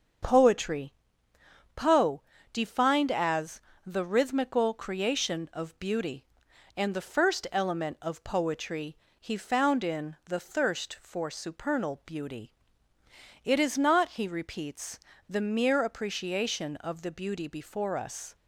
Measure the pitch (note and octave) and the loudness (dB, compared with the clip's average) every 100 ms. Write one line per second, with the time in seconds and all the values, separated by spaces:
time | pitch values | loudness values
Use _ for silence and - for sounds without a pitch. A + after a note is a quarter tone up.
0 | _ _ - B3+ B3+ G#3 - D3 C#3 _ | _ _ 4 8 8 6 -2 -6 -6 _
1 | _ _ _ _ _ - _ - C4+ D#4+ | _ _ _ _ _ -20 _ -2 6 6
2 | F3 C#3 _ _ _ - A3 - B3+ C#4+ | 6 0 _ _ _ -4 -2 2 4 4
3 | C#4+ C#3 E3+ D#3+ D#3 - _ - F#3 F#3 | 2 2 2 0 -2 -14 _ -20 -6 -4
4 | F3 G#3+ C4+ C4+ B3+ B3 A3+ A3 - F#3+ | 2 2 2 0 0 2 2 -2 -6 -2
5 | G3+ C#4 - E3 D#3+ - E3 _ F#3+ A3 | 0 0 -2 -4 -6 -8 -10 _ -4 -2
6 | F3+ C3+ _ _ _ - - - G3+ F#3 | -2 -8 _ _ _ -20 -14 -4 -2 -2
7 | - - F#4 - - F#3+ F#3+ E3+ D#3 - | -2 2 2 2 -4 -2 0 -2 -4 -4
8 | E3 D#3+ - F#3+ E3 D#3 - D#3+ D3+ - | -6 -6 -2 0 0 -2 -6 -6 -8 -12
9 | _ _ - G#3+ - B3+ C#4 C#4 F3+ D#3+ | _ _ -8 -8 0 2 4 2 0 -2
10 | D3+ D#3 - F3 - D4+ B3+ E3 - - | -6 -12 -6 -6 -4 0 0 0 -8 -14
11 | - F3+ D#3 - E3+ E3 C#4+ C#4+ E3 C#3 | -10 -6 -6 -6 -12 -8 -2 0 0 -6
12 | - D#3+ C#3+ B2 A2 _ _ _ _ _ | -10 -8 -8 -10 -12 _ _ _ _ _
13 | _ - - - - C4+ D4+ C4+ C#4+ E4+ | _ -20 -20 -10 0 2 2 2 4 4
14 | F4 - G3 E3+ E3 - D3 - - - | 2 -2 -4 -4 -6 -8 -8 -10 -14 -14
15 | _ - - G3+ G#3 A3 B3 C#4 A3+ - | _ -20 -6 -4 -2 0 2 2 0 -4
16 | G#3 - F3+ F#3 A3+ - D3+ D3 E3 E3 | -6 -6 -4 -2 -2 -4 -6 -6 -8 -6
17 | E3+ D#3+ F#3+ G3 D#3 D3+ - G#3 G3+ D#3+ | -8 -6 -6 -6 -6 -10 -10 -6 -4 -4
18 | A2+ - - _ | -6 -10 -14 _